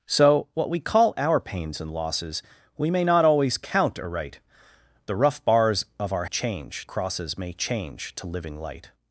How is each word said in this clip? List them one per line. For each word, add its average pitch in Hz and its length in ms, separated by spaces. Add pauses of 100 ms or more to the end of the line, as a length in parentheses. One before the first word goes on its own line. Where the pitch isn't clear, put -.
So 147 460
what - 160
we 170 100
call 220 380
our 147 220
pains 80 420
and 80 100
losses 80 500 (360)
We 151 120
may 180 140
not 175 220
always 147 320
count 170 420
aright, 85 400 (680)
The 101 100
rough 139 280
bars 110 420 (140)
of 98 140
our 90 120
change 90 640
crosses 92 520
May 90 160
change 85 640
to - 100
living 82 340
light. 71 320 (180)